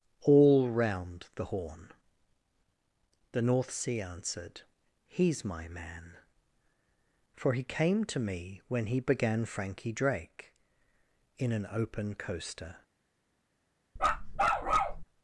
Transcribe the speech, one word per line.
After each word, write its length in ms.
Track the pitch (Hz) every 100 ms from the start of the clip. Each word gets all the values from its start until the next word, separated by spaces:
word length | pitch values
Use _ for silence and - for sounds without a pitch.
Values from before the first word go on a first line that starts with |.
| _ _
(All 460 | - 143 143 139 127
round 600 | 117 113 95 90 87 -
the 100 | -
Horn!) 480 | 98 101 82 80 80 - _ _ _ _ _ _ _ _ _ _ _ _ _
The 80 | 127
North 280 | 120 127 127
Sea 300 | - - 117
answered: 600 | 92 87 - - 87 - - _ _ _ _
'He's 380 | - 180 147
my 240 | 104 82 82
man, 480 | 85 82 85 85 85 _ _ _ _ _ _ _ _ _ _ _
For 180 | - 147
he 120 | 123
came 420 | 127 - 160 208 208
to 140 | 143
me 420 | 107 90 90 98 _
when 160 | 123 107
he 140 | 127
began 420 | 127 131 117 110
Frankie 480 | 113 - 98 92 120
Drake 640 | 110 135 101 85 - - _ _ _ _ _ _ _ _ -
in 140 | 123
an 160 | 110 98
open 460 | 104 113 - 104 98
coaster. 640 | - 87 - - 82 - _ _ _ _ _ _ _ _ _ _ _ - - - - - 1077 1077 - 1077 784 - - _